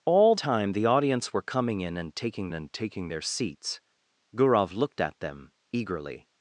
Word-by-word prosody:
All 200 +7 +8
time 115 - 0
the 105 +3 +1
audience 130 0 +3
were - - -1
coming 120 -6 -1
in 85 -1 -5
and 80 -3 -7
taking 105 -5 -5
and 80 -3 -9
taking 100 -5 -6
their 80 -2 -6
seats - - -3 0.5
Gurov 115 -8 +5
looked 140 +8 -2
at - - -2
them 70 -2 -10 0.2
eagerly. 90 -11 -5
105 Hz, 170 wpm, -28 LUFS, 85-125 Hz, 0.5 s, All